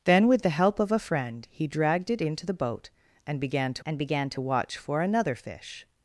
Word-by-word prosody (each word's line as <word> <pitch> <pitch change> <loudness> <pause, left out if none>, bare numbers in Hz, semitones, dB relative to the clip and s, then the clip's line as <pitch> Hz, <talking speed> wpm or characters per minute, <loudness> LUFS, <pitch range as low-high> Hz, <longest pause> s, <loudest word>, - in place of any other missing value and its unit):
Then 185 +5 +8
with 255 0 +6
the 190 - +3
help 185 +6 +3
of 210 0 +1
a 225 - +4
friend 120 - -4
he 155 - -4
dragged 155 +5 +1
it 235 -1 0
into 155 +2 -3
the 200 - -2
boat, 120 - -5 0.4
and 145 -1 -4
began 130 -1 -1
to - - -9
and 155 -1 -4
began 145 -2 -1
to 135 - -5
watch 130 -2 -1
for 150 +3 -2
another 225 +6 +1
fish. 470 -1 -13
155 Hz, 230 wpm, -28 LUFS, 140-200 Hz, 0.4 s, Then